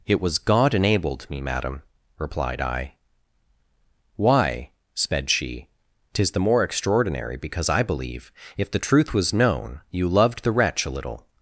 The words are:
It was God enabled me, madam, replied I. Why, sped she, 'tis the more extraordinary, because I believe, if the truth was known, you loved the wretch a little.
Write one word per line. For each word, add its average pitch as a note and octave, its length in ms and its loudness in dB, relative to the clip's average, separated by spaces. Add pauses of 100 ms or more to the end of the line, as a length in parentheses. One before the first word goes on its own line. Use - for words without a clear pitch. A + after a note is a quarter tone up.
It F#2+ 160 2
was F2 160 -2
God B2 360 4
enabled F#2+ 560 0
me, C#2 120 -6
madam, C2 420 -6 (340)
replied C2+ 420 -4
I. B1+ 340 -6 (1200)
Why, G2+ 540 2 (240)
sped C#2+ 360 -4
she, A#1+ 380 -4 (440)
'tis G2+ 200 0
the F#2+ 80 -2
more A2 240 4
extraordinary, E2 720 -2
because D2+ 340 -4
I F2+ 120 2
believe, B1+ 500 -6 (260)
if G2+ 120 -2
the - 80 -2
truth - 360 2
was G2 180 0
known, E2+ 480 0 (120)
you F2+ 160 0
loved G#2+ 360 2
the A#2 80 2
wretch G#2+ 340 0
a C#2+ 40 -6
little. C2 380 -10 (140)